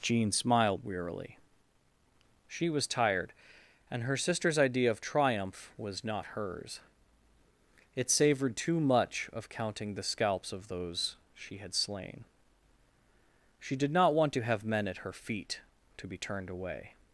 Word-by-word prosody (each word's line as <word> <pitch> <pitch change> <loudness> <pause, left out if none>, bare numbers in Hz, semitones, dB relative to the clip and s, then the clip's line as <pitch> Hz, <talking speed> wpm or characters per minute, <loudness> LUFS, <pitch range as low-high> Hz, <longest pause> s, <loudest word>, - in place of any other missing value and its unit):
Jean 115 -3 +2
smiled 110 -3 +4
wearily. 90 -3 -8 1.1
She 170 - -2
was 145 -6 +1
tired - - +1 0.6
and 120 -1 -4
her 135 +3 0
sister's 175 +2 +2
idea 130 -3 +5
of 110 -2 -2
triumph 120 -11 0
was 100 -3 -7
not 105 -5 -5
hers. - - -8 1.1
It 125 -1 -3
savored 140 -4 +5
too 165 -1 0
much 130 -5 +3
of 115 -2 -10
counting 105 -2 -6
the 100 - -7
scalps - - 0
of 100 +2 -11
those 90 0 -3 0.2
she 95 - -13
had 95 -2 -14
slain. 100 -2 -2 1.4
She 135 - -4
did 140 +1 0
not 180 -3 +6
want 155 -2 +4
to 130 - 0
have 115 -2 0
men 110 -2 0
at 90 - -6
her - - -9
feet - - -6 0.4
to - - -11
be 95 -1 -10
turned 95 -1 -7
away. 90 0 -9
110 Hz, 145 wpm, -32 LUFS, 95-135 Hz, 1.4 s, not